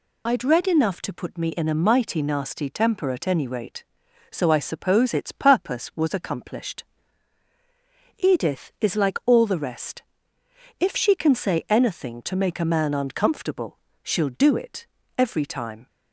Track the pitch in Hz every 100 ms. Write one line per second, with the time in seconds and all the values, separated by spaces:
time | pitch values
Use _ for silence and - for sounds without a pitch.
0 | _ _ 233 240 254 320 370 330 220 -
1 | - 170 180 - 165 165 156 156 185 254
2 | 226 165 147 147 139 - 139 - 226 220
3 | 143 123 185 175 127 123 113 - _ _
4 | _ _ _ - 170 156 - - - 202
5 | 247 147 - - 277 254 - 123 - -
6 | 160 185 - 127 - 120 - - _ _
7 | _ _ _ _ _ _ _ _ _ _
8 | _ _ 370 381 165 135 - _ 202 214
9 | 196 - - 240 220 175 135 - - -
10 | _ _ _ _ _ _ - _ 381 -
11 | - 392 311 247 208 165 - 220 254 -
12 | 123 117 - 185 190 175 165 165 151 143
13 | 139 - 220 - - 131 110 _ _ _
14 | - - 143 127 294 156 - - - _
15 | _ - 254 160 147 139 117 110 123 _
16 | _